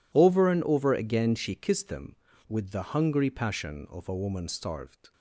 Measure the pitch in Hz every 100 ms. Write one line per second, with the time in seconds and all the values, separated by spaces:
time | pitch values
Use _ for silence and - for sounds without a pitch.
0 | _ 139 180 185 185 175 - 143 139 127
1 | 110 113 117 113 - 95 - 196 - 73
2 | 69 - _ _ _ 110 98 98 95 147
3 | 160 143 135 - 113 95 80 73 73 87
4 | - 92 98 95 85 - 95 76 67 _
5 | - _